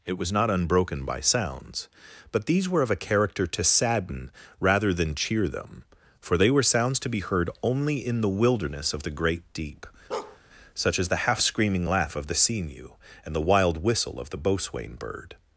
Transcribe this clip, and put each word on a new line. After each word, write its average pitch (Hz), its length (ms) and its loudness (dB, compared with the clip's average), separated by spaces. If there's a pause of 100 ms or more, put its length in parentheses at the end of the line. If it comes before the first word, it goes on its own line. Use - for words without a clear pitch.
It 92 120 -4
was 87 140 -2
not 107 180 2
unbroken 90 560 2
by 64 160 -4
sounds; 67 680 -2 (440)
but 107 160 -2
these 185 200 2
were 180 140 2
of 123 80 0
a 104 60 4
character 101 500 0
to - 180 -4
sadden 90 680 0 (280)
rather 98 360 4
than 82 180 0
cheer 104 340 0
them, - 360 -8 (360)
for - 180 0
they 95 120 2
were 139 140 4
sounds 123 380 2
to 131 80 -4
be 110 100 -2
heard 90 320 0 (100)
only 135 420 0
in 117 180 0
the 107 80 2
wilderness 95 640 2
of 82 100 -6
the 82 80 -6
great 82 320 -2 (100)
deep, 73 320 -8 (880)
such - 260 0
as 90 80 0
the 90 160 0
half - 160 2
screaming 95 460 2
laugh 82 320 0
of 73 100 -6
the 87 80 -4
sea 113 260 2
mew, 65 340 -10 (300)
and 82 80 -8
the 80 80 0
wild 90 360 4
whistle 101 420 0
of 64 120 -10
the - 60 -6
boatswain 69 580 -2
bird. - 420 -12 (200)